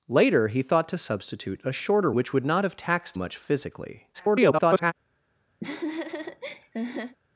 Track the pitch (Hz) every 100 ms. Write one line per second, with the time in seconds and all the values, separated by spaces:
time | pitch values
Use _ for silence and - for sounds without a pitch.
0 | - 131 254 156 110 120 135 165 160 175
1 | - 104 - 110 95 95 131 135 - 208
2 | 175 120 127 139 131 175 196 - - 175
3 | - 92 90 - - 143 - - - -
4 | _ - 208 208 220 156 165 180 170 -
5 | _ _ _ _ _ _ - 302 311 320
6 | 320 302 320 - 571 - _ 226 240 254
7 | 247 _ _